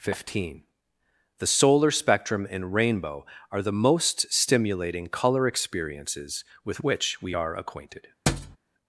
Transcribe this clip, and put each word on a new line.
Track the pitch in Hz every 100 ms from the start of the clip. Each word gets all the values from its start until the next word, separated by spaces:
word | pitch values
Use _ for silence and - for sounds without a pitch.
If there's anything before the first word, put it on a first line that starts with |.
Fifteen, | - 95 - 107 87 67 _ _ _ _ _ _ _ _
The |
solar | 90 - 139 143 151
spectrum | - - 104 - 104 98
and | 95 92
rainbow | 101 117 107 78 71 - - -
are | 98
the | 101
most | 101 123 170 - - -
stimulating | - - 127 107 92 87 87
color | 85 - 127 131 127
experiences | - - 90 78 71 69 71 71 - - -
with | - 95
which | 143 107 - -
we | 92
are | 87 82 90
acquainted. | - 73 71 - - _ - - - - _ _